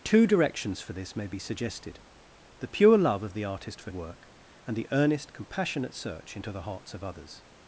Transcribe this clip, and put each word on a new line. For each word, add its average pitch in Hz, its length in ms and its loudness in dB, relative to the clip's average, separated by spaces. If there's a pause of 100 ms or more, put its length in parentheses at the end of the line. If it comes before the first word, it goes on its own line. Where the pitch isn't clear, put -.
Two 220 240 8
directions 151 540 2
for - 120 -12
this 92 220 -8
may 104 120 -6
be 95 120 -6
suggested: 104 600 -8 (600)
the - 80 -8
pure 214 300 8
love 117 260 4
of 98 100 -8
the 104 120 -4
artist 98 340 -8
for - 120 -12
work, 87 380 -10 (380)
and 113 100 -4
the 113 140 -4
earnest, 147 420 2
compassionate 131 640 -6
search - 400 -10
into 101 160 -8
the 95 120 -8
hearts 92 320 -10
of 95 100 -12
others. 85 400 -12 (240)